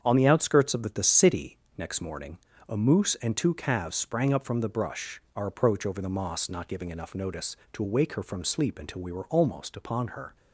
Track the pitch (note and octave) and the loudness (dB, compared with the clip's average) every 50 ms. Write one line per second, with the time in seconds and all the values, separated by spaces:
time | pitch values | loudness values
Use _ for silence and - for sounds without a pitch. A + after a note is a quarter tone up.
0 | _ B2 A#2+ C3 C3 C#3 D3+ D#3+ - - - C#3+ C3+ - - A#2 A2+ A2 _ - | _ 4 4 6 8 6 6 6 4 4 4 4 4 4 -2 -4 -4 -4 _ 0
1 | - - - - - F3+ G2+ - - - _ _ _ _ _ - E2 - - - | 2 4 4 6 6 6 4 2 -6 -10 _ _ _ _ _ -10 -8 -6 -6 -6
2 | F2 D#2+ D#2 C#2+ C#2+ C#2+ E2 - _ _ _ - - - A2+ G2+ G#2+ B2+ D#3 G3 | -6 -6 -8 -8 -10 -12 -14 -16 _ _ _ -20 -10 -6 -2 2 6 6 6 6
3 | G3+ - - - - A#2 G#2+ - - F3 E3 - - C#3+ B2+ G#2 E2+ D#2+ - - | 4 2 -2 -2 -2 -2 -2 2 0 0 0 0 -2 0 0 0 -2 -4 -6 -6
4 | - _ - A#2 B2+ C#3 C#3 C3 - - A#2+ A#2+ A2+ G#2 G2 A2+ G2+ D#2 - - | -6 _ -2 0 0 2 0 0 0 -2 -2 -2 -2 -2 -2 -2 -4 -2 -4 -10
5 | - - - - _ _ _ G#2 G#2 G2 - - - A#2 G#2 F#2+ - G2+ F2+ G2+ | -10 -10 -12 -16 _ _ _ -6 -6 -6 -2 2 2 2 2 2 -2 -4 -4 -4
6 | F#2+ F#2 F#2+ G2 F#2+ F2 D#2+ - - - F#2 F2 E2+ - G2 F2+ F#2 F2 E2 E2 | -4 -4 -2 -2 -2 -4 -4 -6 -6 -6 -6 -8 -8 -8 -8 -8 -8 -8 -8 -10
7 | E2 - - F#2+ F#2+ F#2+ F2 E2 - - - _ - _ - - G#2+ G2 G#2 C3 | -10 -8 -8 -6 -6 -6 -6 -6 -10 -10 -12 _ -18 _ -6 -6 -4 0 2 0
8 | D#3 D3+ - - F#2 - G#2 F2+ E2 - - - D3+ A2+ - - D2 - - F#2 | 0 0 -2 -8 -6 -6 -8 -6 -4 -4 -2 0 -2 -2 -2 -6 -14 -10 -10 -8
9 | F2+ F2+ F2 F#2 - _ - E3 E3+ A#2 E2+ C#2+ - - - G2+ _ - A2+ A#2+ | -8 -6 -8 -8 -6 _ 2 2 2 2 0 -6 -12 -14 -14 -14 _ -4 -4 -4
10 | B2 A2+ - - C3+ - - _ _ _ | -4 -4 -8 -12 -14 -14 -16 _ _ _